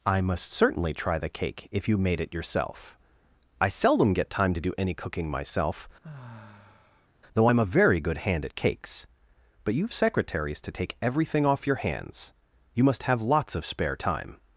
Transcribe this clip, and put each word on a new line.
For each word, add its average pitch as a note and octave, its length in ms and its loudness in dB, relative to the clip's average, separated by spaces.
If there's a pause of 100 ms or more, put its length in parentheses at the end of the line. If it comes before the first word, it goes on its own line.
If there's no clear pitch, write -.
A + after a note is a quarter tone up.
"I F#2+ 140 2
must F#2 320 0
certainly E2 440 2
try E2 240 -2
the E2 100 -4
cake - 400 -8
if G2+ 180 -4
you G#2+ 80 4
made F#2 240 0
it E2 140 -6
yourself. - 640 -6 (600)
I G2 100 4
seldom F#3+ 440 4
get F2 180 0
time F#2+ 240 2
to D#2+ 60 -4
do F2 140 -2
any F#2 200 -2
cooking E2+ 340 -6
myself, D2+ 580 -2 (1500)
though A2+ 140 6
I'm A#2+ 120 6
a G#2+ 180 2
very D3+ 240 6
good D#2 180 -2
hand D#2+ 280 -2
at - 100 -12
cakes. - 500 -4 (600)
But G#2+ 80 0
you've F3+ 200 -2
secretaries D#2 680 0
to - 120 -10
take - 300 -6
everything D3 420 0
off C#3 220 2
your C#3 160 0
hands; - 520 -6 (380)
you A#2+ 120 4
must C#3 180 4
have B2+ 180 2
lots C3+ 360 0
of D#2+ 100 -4
spare C#2+ 300 -2
time." - 420 -4 (200)